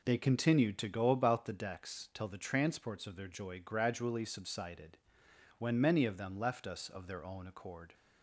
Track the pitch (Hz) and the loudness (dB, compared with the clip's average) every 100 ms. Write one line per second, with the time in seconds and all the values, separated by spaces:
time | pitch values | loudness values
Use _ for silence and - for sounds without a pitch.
0 | - 120 139 127 160 160 110 98 110 110 | 2 2 4 4 6 6 6 2 -4 2
1 | 120 131 123 117 - 98 104 85 - - | 4 6 6 4 0 -6 -6 -6 -10 -12
2 | - - 107 98 - 135 151 156 - 101 | -12 -8 -6 -6 -2 2 2 0 -8 -8
3 | - 90 98 87 95 90 87 110 117 113 | -10 -10 -12 -10 -8 -10 -4 0 2 2
4 | 120 117 110 - 92 - 87 85 80 - | -2 -2 -4 -8 -8 -8 -8 -12 -16 -20
5 | _ _ _ - - _ 117 120 147 170 | _ _ _ -20 -20 _ -2 4 4 6
6 | 117 92 98 95 120 - 98 87 - 95 | 2 0 -8 -2 -4 -4 -10 -10 -10 -12
7 | 90 92 82 95 92 - 95 85 85 - | -10 -8 -8 -10 -12 -14 -14 -14 -16 -20
8 | _ _ | _ _